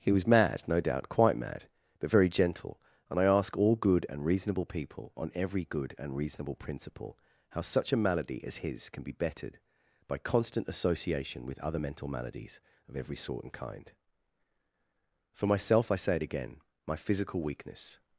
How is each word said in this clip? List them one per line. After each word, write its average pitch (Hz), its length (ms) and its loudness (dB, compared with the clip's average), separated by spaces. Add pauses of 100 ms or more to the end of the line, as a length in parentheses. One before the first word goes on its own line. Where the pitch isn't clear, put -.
He 101 100 2
was 98 160 4
mad, 110 380 6
no 82 160 2
doubt, 67 280 -2
quite 104 280 6
mad, 58 300 -8 (320)
but 76 100 -4
very 95 180 8
gentle; 87 540 0 (300)
and 87 80 0
I 92 60 4
ask 98 300 4
all 107 200 6
good 95 340 4
and 71 160 -6
reasonable 92 400 0
people, - 500 -8
on 78 200 -6
every 92 280 -2
good 69 320 -4
and 69 200 -8
reasonable 71 400 -4
principle, - 640 -10 (300)
how - 120 -4
such - 320 0
a 127 40 2
malady 87 460 0
as - 220 -8
his 67 240 -6
can 69 140 -12
be 67 80 -8
bettered - 480 -6 (480)
by 71 100 -2
constant - 500 0
association 80 760 -2
with 65 160 -8
other 80 160 -2
mental 73 320 -4
maladies 60 540 -8 (260)
of 64 80 -16
every 69 220 -6
sort - 260 -6
and - 80 -12
kind? 53 400 -12 (1400)
For - 140 -2
myself 110 440 2
I 95 60 2
say 92 180 2
it 78 80 -2
again 65 380 -8 (260)
my 80 80 -2
physical 95 460 -2
weakness - 580 -8 (200)